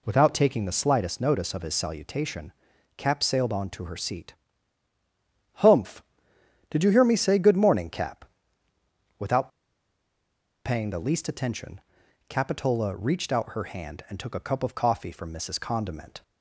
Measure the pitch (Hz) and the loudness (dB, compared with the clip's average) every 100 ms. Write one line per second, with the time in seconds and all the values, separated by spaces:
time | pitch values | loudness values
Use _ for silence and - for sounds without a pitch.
0 | - 127 156 - 143 120 98 - 143 131 | 2 4 4 4 0 2 -4 -2 2 2
1 | 90 - 131 131 - 95 82 - 85 78 | 0 -2 0 0 -2 -6 -4 -4 -4 -8
2 | - 143 151 85 78 _ _ _ _ - | -8 -6 -6 -8 -12 _ _ _ _ -4
3 | 139 143 - 135 123 101 98 - 87 82 | -2 0 0 0 0 -2 -4 -8 -10 -8
4 | - 90 - - _ _ _ _ _ _ | -8 -10 -12 -20 _ _ _ _ _ _
5 | _ _ _ _ _ - 214 160 95 - | _ _ _ _ _ 6 8 8 4 -14
6 | _ _ _ _ _ _ _ 151 196 214 | _ _ _ _ _ _ _ 2 4 6
7 | 247 226 - 196 190 185 208 113 82 - | 6 4 2 4 4 6 4 4 -2 -6
8 | 80 - - _ _ _ _ _ _ _ | -6 -6 -20 _ _ _ _ _ _ _
9 | _ _ 101 123 131 _ _ _ _ _ | _ _ 0 0 0 _ _ _ _ _
10 | _ _ _ _ _ _ - 117 107 90 | _ _ _ _ _ _ -4 -4 -2 -4
11 | 113 170 - - 127 107 - - _ _ | -4 -4 -6 -6 -6 -6 -10 -16 _ _
12 | _ _ _ 131 135 - 135 117 104 90 | _ _ _ -4 -4 -2 0 0 -2 -2
13 | 107 180 - 123 - 110 101 98 78 82 | -2 -2 0 -2 -2 -8 -8 -10 -10 -14
14 | - 98 - 92 - 135 127 - 120 113 | -12 -12 -8 -10 -4 -4 -4 0 0 0
15 | 98 - 85 80 - 87 - 113 98 78 | -6 -10 -10 -10 -8 -8 -4 -4 -4 -8
16 | 76 - _ _ | -14 -20 _ _